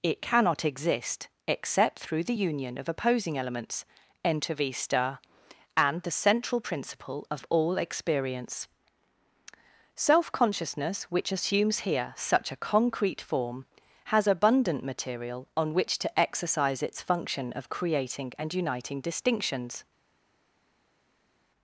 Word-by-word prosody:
It 165 -3 0
cannot 195 -10 +3
exist 150 +3 -1 0.2
except - - +2
through 160 +1 -2
the 245 - -1
union 150 - -2
of - - -8
opposing 195 - +1
elements; 125 -3 -4 0.4
enter 160 -2 +1
v 145 -2 0
star 125 +1 0 0.6
and 155 +5 +4
the 175 - -4
central 235 +7 +3
principle - - -7
of - - -6
all 165 +2 +3
experience, 135 -7 -2 1.3
self 325 +3 +5
consciousness, 175 - 0
which 180 +2 0
assumes 205 +3 +2
here - - -1
such - - +1
a - - -7
concrete 215 -2 +1
form, 125 +1 -3 0.4
has 215 -3 +3
abundant 205 - +4
material 125 -1 -6
on 155 -1 +1
which 185 - +2
to 325 - -2
exercise 140 -6 +2
its - - -4
function 140 -8 -2
of - - -9
creating 140 -6 -2
and 155 +2 -5
uniting 140 -6 -3
distinctions. 170 - -1
160 Hz, 120 wpm, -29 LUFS, 135-200 Hz, 1.3 s, self